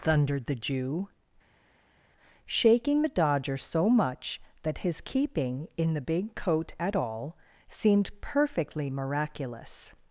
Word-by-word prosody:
thundered 145 -5 +2
the 145 - 0
Jew: 135 - -3 1.4
shaking 265 +6 +5
the 310 - +3
Dodger 145 - +1
so 165 +9 +1
much 210 - +2 0.2
that 155 -1 -2
his 175 -4 -2
keeping 155 - -1
in 165 -1 +1
the 150 - -2
big 175 - -2
coat 165 -3 0
at 190 +4 -1
all, 120 0 -2 0.3
seemed 205 -2 +3
perfectly 170 - 0
miraculous. 135 -2 -5
160 Hz, 120 wpm, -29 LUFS, 135-200 Hz, 1.4 s, shaking